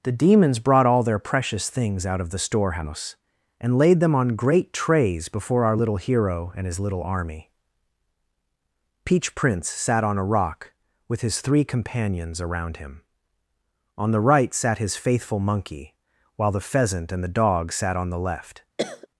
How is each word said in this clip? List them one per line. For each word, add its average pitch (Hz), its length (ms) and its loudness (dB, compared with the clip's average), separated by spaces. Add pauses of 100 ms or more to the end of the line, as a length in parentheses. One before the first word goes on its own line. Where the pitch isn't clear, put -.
The 127 80 -2
demons 156 460 6
brought 131 300 4
all 123 160 4
their 110 160 2
precious - 500 -2
things 101 380 -2
out 92 120 -2
of 87 120 -4
the 92 80 -6
storehouse, 85 760 -4 (440)
and 123 180 0
laid 165 220 6
them 160 160 4
on 123 200 2
great 143 380 2
trays 107 560 0
before 123 340 -2
our 110 140 2
little 110 220 0
hero 90 580 -2
and 98 100 -6
his 87 140 -6
little 95 240 -4
army. 82 480 -6 (1500)
Peach - 320 0
Prince 101 320 0
sat 113 380 0
on 101 120 0
a 98 60 0
rock, 98 480 -2 (380)
with 120 100 -4
his 113 220 -4
three 143 240 2
companions 95 760 -4
around 85 380 -6
him. 71 240 -16 (960)
On 107 140 0
the 110 100 2
right 131 320 4
sat 113 240 -2
his 104 180 -4
faithful 120 460 -2
monkey, 98 540 -4 (420)
while 104 160 0
the 98 80 -2
pheasant 95 500 -2
and 92 100 -4
the 90 140 -6
dog 90 380 2
sat 92 240 -2
on 90 120 -2
the 87 100 -4
left. - 440 -8 (560)